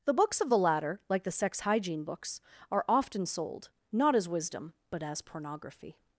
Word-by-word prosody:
The 285 - +4
books 420 +4 +4
of 290 - +1
the 235 -3 +6
latter, 160 0 +2
like 190 -1 +1
the 185 - -3
sex 200 +3 -1
hygiene 190 -8 0
books, - - -7 0.3
are - - +2
often 210 -8 +3
sold, 165 -1 -5 0.2
not 280 +5 +5
as 190 -6 +3
wisdom, 165 -1 -4 0.2
but 170 -3 -6
as 150 0 -5
pornography. 150 -1 -12
180 Hz, 185 wpm, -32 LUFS, 160-215 Hz, 0.3 s, the